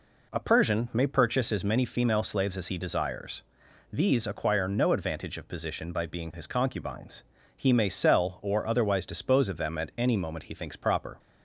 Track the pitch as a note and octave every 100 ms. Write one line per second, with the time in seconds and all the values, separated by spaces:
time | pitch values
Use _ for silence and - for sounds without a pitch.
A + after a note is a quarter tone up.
0 | _ _ _ A2+ - A#3 C3+ G#2+ A#2 A2+
1 | C#3 - A#2+ C3 A#2 G#2 G2+ A#2 B2 -
2 | A#2+ G#2+ G#2+ G2+ G2 F#2 E2+ F2+ F2+ E2+
3 | D2 A#1+ - - _ _ - - _ G#2+
4 | G3 A#2+ G#2+ G2+ A#2 G#2 F#2+ G2+ E3+ B2+
5 | F2 D#2 F2+ - - E2+ D#2+ - E2+ E2+
6 | E2+ F2 E2 E2+ - B2 B2+ F2+ D2 A1+
7 | - - _ _ _ _ C3+ B2 G2+ -
8 | E3 A2+ F2+ F#2 G2+ G2+ - A#2 G#2 G2
9 | - E2 - C3 G#2+ E2 D#2+ D#2+ D#2+ -
10 | B2 A2 E2 D#2+ - E2 D#2+ - G#2+ F#2
11 | A#1 G#1+ _ _